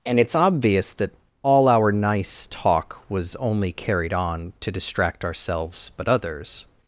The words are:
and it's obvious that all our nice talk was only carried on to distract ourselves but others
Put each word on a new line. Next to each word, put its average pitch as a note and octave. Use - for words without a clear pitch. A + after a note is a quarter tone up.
and B2
it's A#2
obvious C3+
that B2
all C#3
our A2
nice G#2
talk -
was F2+
only G#2+
carried F2
on E2+
to A2+
distract F#2
ourselves E2+
but -
others E2